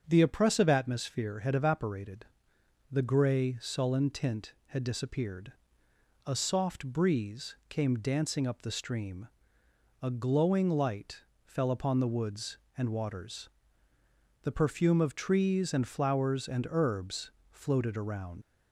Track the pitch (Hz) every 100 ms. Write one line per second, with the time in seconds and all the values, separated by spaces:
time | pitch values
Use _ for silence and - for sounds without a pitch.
0 | - 165 165 - 214 - 170 135 127 120
1 | - - 107 104 120 135 156 156 110 98
2 | 98 98 - _ _ _ _ _ _ 131
3 | 123 135 139 135 127 123 - - 127 131
4 | 139 - 135 110 - _ _ 135 123 117
5 | 127 - 110 92 107 _ _ _ _ _
6 | _ _ - 131 - 190 185 - 135 135
7 | 185 139 104 113 - - _ - 139 123
8 | 117 139 156 156 131 120 113 - - 120
9 | 101 92 110 _ _ _ _ _ _ _
10 | 131 123 127 143 170 196 185 151 135 104
11 | - - _ _ _ - 127 127 139 131
12 | 123 117 110 104 - - _ - 123 110
13 | 107 101 104 - - _ _ _ _ _
14 | _ _ _ _ 147 - 151 - 170 170
15 | 156 - - 190 190 190 180 143 120 -
16 | 139 135 135 135 - 127 - 160 147 101
17 | 92 - - _ _ - - 135 120 107
18 | 104 101 92 87 - _ _